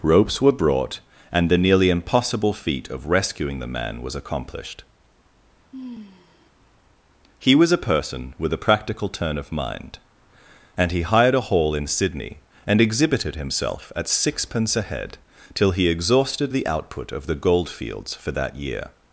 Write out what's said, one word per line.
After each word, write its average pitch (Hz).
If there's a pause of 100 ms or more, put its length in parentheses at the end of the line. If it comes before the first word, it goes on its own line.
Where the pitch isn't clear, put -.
Ropes 85
were 139
brought 69 (320)
and 85
the 87
nearly 95
impossible 104
feat 76
of 65
rescuing 78
the 60
man 58
was 65
accomplished. - (2500)
He 131
was 160
a 175
person 67
with 78
a 76
practical -
turn 76
of 69
mind, 60 (760)
and 90
he 87
hired 113
a 127
hall 80
in 73
Sydney 71 (260)
and 107
exhibited 113
himself 67
at 85
sixpence -
a 110
head 57 (360)
till 98
he 87
exhausted 123
the 135
output 78
of 71
the 78
gold 87
fields 50
for -
that 67
year. 64 (240)